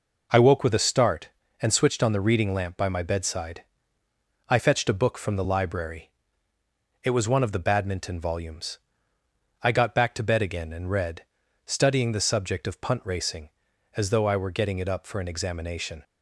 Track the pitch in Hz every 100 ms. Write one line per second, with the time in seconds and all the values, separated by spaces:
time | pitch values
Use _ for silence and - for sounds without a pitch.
0 | _ _ _ 120 123 139 123 107 - -
1 | 113 80 - _ _ _ 113 - 143 -
2 | 117 104 101 113 101 95 90 - 98 92
3 | 82 98 - - 82 85 _ _ _ _
4 | _ _ _ _ _ 123 - 139 - 98
5 | 123 - - 98 92 95 92 90 80 82
6 | - _ _ _ _ _ _ _ _ _
7 | 127 123 107 135 123 98 95 101 98 95
8 | - 87 82 85 82 80 - - _ _
9 | _ _ _ _ _ _ 120 120 117 -
10 | 120 - 110 113 98 87 80 82 90 98
11 | 85 85 _ _ _ _ - - 139 131
12 | 117 107 - 113 92 92 - - - 127
13 | - 90 - 82 76 _ _ _ _ -
14 | 98 113 104 101 95 87 101 92 92 92
15 | - 104 90 82 92 85 82 85 - 82
16 | _ _